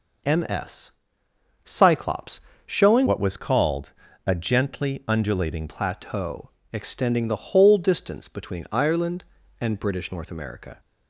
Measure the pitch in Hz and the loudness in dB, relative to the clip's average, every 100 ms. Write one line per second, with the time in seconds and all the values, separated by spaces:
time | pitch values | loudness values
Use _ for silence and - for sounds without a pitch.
0 | _ _ 139 165 - 92 - - - _ | _ _ -2 0 0 -6 -6 -16 -16 _
1 | _ _ _ _ _ _ - - 185 165 | _ _ _ _ _ _ -10 4 4 4
2 | - - - - - _ - - 202 233 | -2 -8 -8 -14 -14 _ -10 4 6 6
3 | 269 98 98 - - 131 82 71 71 _ | 4 2 0 -2 0 2 2 0 -8 _
4 | - _ - 90 - 123 139 - 143 135 | -20 _ -2 -2 2 0 0 -4 -6 -6
5 | - 110 107 95 82 80 78 - 98 95 | 0 0 2 0 -2 -4 -8 -4 -6 -4
6 | - 107 85 73 - _ _ 107 - - | -8 -6 -6 -8 -14 _ _ -8 -8 -2
7 | 123 120 113 110 - 190 196 208 170 175 | 0 0 0 -4 0 6 6 6 2 0
8 | - 76 - 101 - 87 - 110 147 170 | -4 -12 -10 -14 -8 -8 -2 0 0 0
9 | 170 180 - _ _ _ 117 104 104 92 | -2 -6 -10 _ _ _ -4 -2 -2 -4
10 | - 90 80 80 69 - - - _ _ | -6 -8 -8 -10 -10 -12 -16 -18 _ _